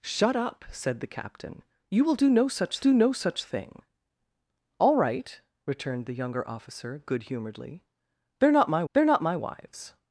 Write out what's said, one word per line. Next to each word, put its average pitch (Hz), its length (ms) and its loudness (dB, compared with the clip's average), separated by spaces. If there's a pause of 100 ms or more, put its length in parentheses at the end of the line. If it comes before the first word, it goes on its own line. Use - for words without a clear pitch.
"Shut 240 340 0
up," - 360 -6
said 123 280 -6
the 135 80 -8
Captain; - 560 -14 (260)
"you 214 140 2
will 311 120 4
do 277 140 4
no 247 180 6
such - 320 -4
do 269 140 4
no 247 180 6
such - 320 -4
thing!" - 380 -10 (960)
"All 269 180 4
right," 143 440 -2 (260)
returned 127 400 -6
the 127 80 -10
younger 123 340 -6
officer, 120 580 -12
good 120 180 -2
humouredly, 120 600 -10 (560)
"they're 294 120 6
not 294 160 4
my 160 260 0
they're 302 120 6
not 302 160 4
my 165 160 -2
wives!" - 580 -12 (180)